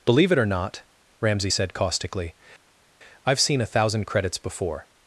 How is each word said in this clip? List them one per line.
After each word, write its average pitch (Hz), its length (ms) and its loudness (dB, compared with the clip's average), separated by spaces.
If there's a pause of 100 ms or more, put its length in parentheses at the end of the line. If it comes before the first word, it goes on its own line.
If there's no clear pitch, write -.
"Believe 156 280 4
it 170 80 4
or 110 80 2
not," 98 340 -4 (380)
Ramsey 101 320 0
said 95 240 -2
caustically, 92 600 -4 (920)
"I've 135 140 2
seen 139 220 2
a 107 100 -4
thousand 110 360 2
credits 92 320 -2
before. 85 500 -6 (180)